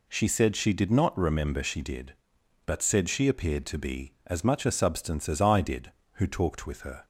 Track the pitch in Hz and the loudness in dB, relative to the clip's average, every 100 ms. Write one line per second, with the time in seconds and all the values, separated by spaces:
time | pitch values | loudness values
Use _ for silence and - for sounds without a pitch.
0 | _ - 107 - 110 104 113 90 95 123 | _ -2 0 4 2 4 0 2 4 4
1 | 160 - 85 78 73 69 67 - 69 64 | 2 2 2 2 0 -2 -4 -6 -6 -8
2 | 64 - _ _ _ _ - - - 107 | -10 -20 _ _ _ _ -6 -4 2 2
3 | 87 - 139 131 85 73 67 76 69 65 | 2 2 0 2 -2 -2 -4 -6 -6 -6
4 | 67 _ - 85 113 143 131 - 92 80 | -10 _ -8 -2 0 0 -2 0 0 0
5 | - 76 - 76 101 104 76 64 - _ | -4 -4 -4 2 4 4 2 -6 -10 _
6 | _ - 98 - 85 - - - - 65 | _ -4 -2 0 -2 -2 -12 -10 -12 -12